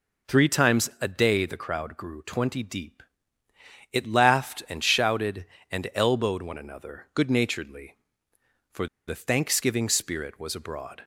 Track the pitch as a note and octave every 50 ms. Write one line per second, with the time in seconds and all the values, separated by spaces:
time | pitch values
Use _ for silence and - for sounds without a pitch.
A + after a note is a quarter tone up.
0 | _ _ _ _ _ - - C3+ D3 D3+ - - C#3 B2 A#2 A#2 A2 - - _
1 | A#2+ G#2 F#2 - A#2 A2+ G#2+ G2 F#2 E2+ - - - - E2+ D#2 D#2 - - -
2 | - E2+ D#2 D2+ - - - B2 B2 B2+ - C3 A#2 G2+ - G2 D#2+ D2+ _ _
3 | - _ _ _ _ _ _ _ _ _ _ _ - - - - - _ - B2
4 | - A2 A2 A#2+ B2 B2 B2+ C3+ C3 - - - - - F2+ D#2 - - - -
5 | A#2+ A2 A2 A2 G#2+ G#2 G2 G2 F#2 _ - - _ _ - F#2+ F#2 - - G#2
6 | G#2+ A#2 B2+ A#2+ A2+ G#2 F#2+ F#2 F2+ E2+ D#2+ D2 C#2+ C#2+ C#2+ C2+ - D2 C#2+ -
7 | - _ _ D3+ D3+ C3 B2+ A#2+ A#2+ A2+ - - D2 C#2 C#2+ C#2+ C#2 - _ _
8 | _ _ _ _ _ _ _ _ _ _ _ _ _ _ _ - F#2 F2 _ _
9 | _ - E2+ - - - B2 C3 D3+ - - - - C3 A2+ A#2+ A2+ G#2+ - -
10 | - - E2+ D#2 D2 C#2 - _ D#2+ D#2 - F2 D#2 E2 D#2 C#2+ C2+ - - -
11 | -